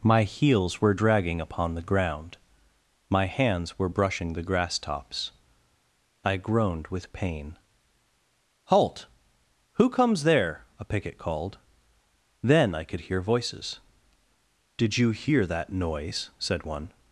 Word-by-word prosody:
My 115 0 +7
heels 105 -3 +2
were 105 -2 +5
dragging 95 -5 +2
upon 85 +1 -4
the 85 - -6
ground; 85 -4 -2 0.7
my 95 0 +3
hands 95 -6 -1
were 95 -1 0
brushing 95 -2 -1
the 85 +1 -6
grass 90 -1 0
tops. - - -6 0.9
I 95 -1 +2
groaned 95 -5 -1
with 95 -1 -8
pain. 80 -4 -7 1.1
'Halt! - - +3 0.7
Who 230 +5 +5
comes 235 - +3
there?' 160 +1 +3
a - - -11
picket - - -5
called. - - -6 0.8
Then - - +5
I 80 - -5
could 90 - -8
hear 95 +3 -3
voices. 120 +5 -2 1.0
'Did 115 -1 +1
you 120 -1 +5
hear 120 +2 +2
that 85 +2 -5
noise?' 80 -5 -4
said - - -2
one. 75 0 -9
95 Hz, 130 wpm, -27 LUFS, 85-110 Hz, 1.1 s, My